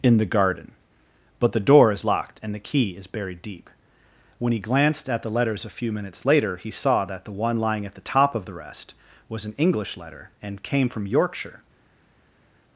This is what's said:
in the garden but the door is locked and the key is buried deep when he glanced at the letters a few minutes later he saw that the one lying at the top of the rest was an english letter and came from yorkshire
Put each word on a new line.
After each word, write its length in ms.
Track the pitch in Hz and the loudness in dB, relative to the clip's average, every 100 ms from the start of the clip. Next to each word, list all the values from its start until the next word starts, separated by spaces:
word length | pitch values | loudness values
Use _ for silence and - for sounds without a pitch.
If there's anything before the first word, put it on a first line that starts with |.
in 140 | 120 117 | 6 4
the 80 | |
garden 460 | 98 107 95 85 80 _ _ _ _ _ _ _ | 4 2 2 0 -10 _ _ _ _ _ _ _
but 120 | 120 | 0
the 80 | 113 | 2
door 320 | 101 147 117 | 6 8 8
is 120 | 101 | 4
locked 380 | 107 92 - - | 0 0 -2 -10
and 140 | 107 104 | -10 -8
the 100 | |
key 280 | - 147 107 | -2 0 0
is 160 | 90 95 | -4 -10
buried 340 | 110 95 87 | -8 -8 -8
deep 260 | 107 90 - _ _ _ _ _ _ _ | -12 -12 -16 _ _ _ _ _ _ _
when 140 | 120 | -2
he 80 | 117 | 0
glanced 500 | 101 131 147 156 - | 0 2 2 0 -4
at 140 | 120 | -6
the 80 | 113 | -2
letters 340 | 113 117 104 - | 0 0 -2 -10
a 80 | |
few 180 | - 120 | -6 -4
minutes 320 | 107 98 - | -4 -8 -4
later 340 | 131 156 104 90 | 2 4 2 -6
he 120 | 113 | -10
saw 340 | - 139 113 95 | -4 0 0 -2
that 200 | 92 - | -8 -10
the 60 | |
one 280 | 101 117 117 | -4 -2 0
lying 240 | 110 107 | -2 -2
at 120 | 101 - | -6 -12
the 120 | - | 0
top 280 | 135 139 127 | 2 4 0
of 100 | 95 | -6
the 80 | |
rest 400 | 87 76 - - - _ - _ | -12 -14 -16 -18 -20 _ -20 _
was 160 | 110 | -8
an 120 | 107 107 | -8 0
english 400 | 170 113 101 - | 0 2 -4 -10
letter 320 | 82 76 - _ | -14 -16 -20 _
and 220 | 104 98 | -12 -10
came 260 | - 139 123 | -2 0 0
from 200 | 120 98 | -2 0
yorkshire 560 | 127 175 - - - _ _ _ _ _ _ _ _ _ _ _ | 0 0 -4 -14 -16 _ _ _ _ _ _ _ _ _ _ _